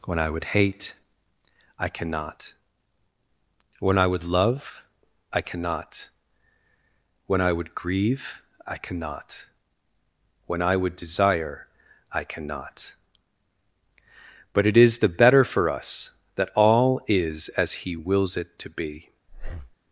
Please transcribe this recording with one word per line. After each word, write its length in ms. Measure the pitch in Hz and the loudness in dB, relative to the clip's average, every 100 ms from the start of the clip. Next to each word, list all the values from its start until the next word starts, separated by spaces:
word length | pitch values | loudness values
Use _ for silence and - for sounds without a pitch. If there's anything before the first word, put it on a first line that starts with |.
When 120 | - 85 | -4 -2
I 140 | 78 | -2
would 140 | 80 | -4
hate, 500 | - 104 101 - - - _ _ _ _ _ _ _ - | -2 2 2 0 -12 -12 _ _ _ _ _ _ _ -8
I 100 | 90 | -8
cannot. 640 | - 85 80 76 - - _ _ _ _ _ _ _ _ _ _ _ _ _ | -6 -6 -6 -8 -14 -20 _ _ _ _ _ _ _ _ _ _ _ _ _
When 200 | 95 98 | 2 4
I 80 | 92 | 2
would 160 | 90 | 0
love, 580 | 85 90 101 139 - - _ _ _ _ _ | 0 2 2 0 -10 -20 _ _ _ _ _
I 80 | 90 | -6
cannot. 680 | - 87 85 80 - - - _ _ _ _ _ _ _ _ _ _ _ - | -6 -6 -4 -4 -6 -14 -14 _ _ _ _ _ _ _ _ _ _ _ -2
When 140 | 92 | 0
I 100 | 90 | 2
would 240 | 85 85 - | 0 -4 -8
grieve, 600 | 87 95 107 135 - - _ _ - | -4 0 0 -2 -8 -18 _ _ -14
I 120 | 82 | -14
cannot. 680 | - 90 80 71 - - - _ _ _ _ _ _ _ _ _ - | -8 -8 -6 -10 -12 -14 -16 _ _ _ _ _ _ _ _ _ -8
When 160 | 85 | -2
I 160 | 87 95 | 0 0
would 180 | 92 85 | -2 -6
desire, 720 | 82 - 98 87 80 69 - _ _ _ _ | -6 2 2 2 -4 -10 -18 _ _ _ _
I 120 | 82 | -8
cannot. 680 | 76 - 76 71 67 - - - _ _ _ _ _ _ _ _ _ _ _ - - - _ | -8 -10 -8 -8 -10 -12 -14 -16 _ _ _ _ _ _ _ _ _ _ _ -20 -20 -20 _
But 140 | 101 101 | 0 4
it 100 | 107 | 8
is 220 | 120 113 | 6 6
the 100 | 101 | 0
better 340 | 82 120 135 | 6 6 8
for 260 | 127 104 82 | 4 0 0
us 420 | 67 - - - _ _ | -2 -4 -4 -6 _ _
that 160 | - 95 | -6 -2
all 460 | - 107 117 131 131 - | 4 6 6 4 0 0
is 420 | 98 82 78 - - | 0 0 -4 -6 -2
as 280 | 87 - | -2 -4
He 120 | 92 | -6
wills 400 | 82 82 98 95 | -8 0 0 0
it 240 | 92 85 - | -4 -8 -12
to 100 | - | -12
be.' 420 | - 80 76 - _ _ - - 80 69 _ _ | -8 -8 -8 -20 _ _ -10 -8 -8 -14 _ _